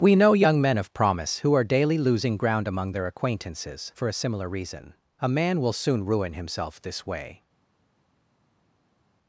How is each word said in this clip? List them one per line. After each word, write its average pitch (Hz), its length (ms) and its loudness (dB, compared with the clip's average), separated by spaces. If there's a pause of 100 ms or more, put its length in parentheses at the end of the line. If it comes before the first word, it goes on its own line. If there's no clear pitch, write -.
We 196 140 8
know 208 180 6
young 156 260 4
men 135 200 2
of 95 160 -6
promise 90 420 0
who 147 160 2
are 135 100 4
daily 147 360 0
losing 123 360 2
ground 110 320 0
among 95 260 -4
their 92 120 -4
acquaintances 90 880 -8
for 127 140 -6
a 104 60 -4
similar 101 360 -6
reason. 87 460 -10 (260)
A 135 80 -2
man 165 320 0
will 120 120 0
soon 110 340 -2
ruin 98 260 -2
himself 82 480 -10
this - 240 -12
way. 82 380 -10 (1900)